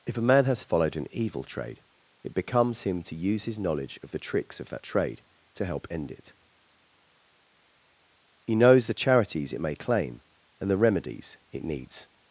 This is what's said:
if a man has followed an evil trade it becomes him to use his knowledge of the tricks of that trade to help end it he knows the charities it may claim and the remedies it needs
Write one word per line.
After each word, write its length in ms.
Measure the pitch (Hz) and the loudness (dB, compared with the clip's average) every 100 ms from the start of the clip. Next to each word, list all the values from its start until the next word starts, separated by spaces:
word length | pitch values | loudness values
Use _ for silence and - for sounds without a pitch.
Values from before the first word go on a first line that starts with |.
| - | -6
if 100 | 110 | 0
a 60 | |
man 240 | 117 135 131 | 6 6 6
has 180 | 123 | 0
followed 320 | - 85 80 73 | 0 2 2 0
an 120 | - | -6
evil 320 | - 110 69 | -4 -4 -6
trade 380 | 67 - 58 57 _ _ _ _ | -8 -8 -10 -12 _ _ _ _
it 100 | - | -6
becomes 480 | - - 123 120 113 | -6 0 2 2 0
him 200 | 104 90 | -2 -4
to 140 | 85 80 | -6 -4
use 280 | 92 107 | -2 -2
his 160 | 120 107 | -4 -4
knowledge 400 | 95 73 67 - | -2 -2 -4 -12
of 100 | - | -10
the 120 | - | -10
tricks 340 | - 90 - - | -4 -4 -4 -12
of 120 | - | -10
that 120 | - | -12
trade 400 | - 101 76 55 _ _ _ - | -4 -2 -2 -6 _ _ _ -8
to 100 | 92 | -6
help 200 | 73 - | -6 -6
end 200 | 85 69 | -8 -8
it 220 | - - _ _ _ _ _ _ _ _ _ _ _ _ _ _ _ _ _ _ _ _ _ | -12 -18 _ _ _ _ _ _ _ _ _ _ _ _ _ _ _ _ _ _ _ _ _
he 120 | - | -2
knows 320 | 110 123 131 117 | 6 8 8 6
the 80 | |
charities 580 | - 135 127 104 80 71 | -2 4 4 4 -4 -6
it 80 | 62 | -4
may 140 | 78 | -4
claim 480 | 71 - 113 67 58 _ _ _ _ | -4 -2 0 -2 -8 _ _ _ _
and 120 | 98 | -2
the 60 | 95 | 2
remedies 600 | 113 92 65 55 - - _ | 4 2 -4 -12 -14 -20 _
it 140 | 67 | -8
needs 420 | 78 71 64 - - _ _ | -6 -6 -8 -14 -16 _ _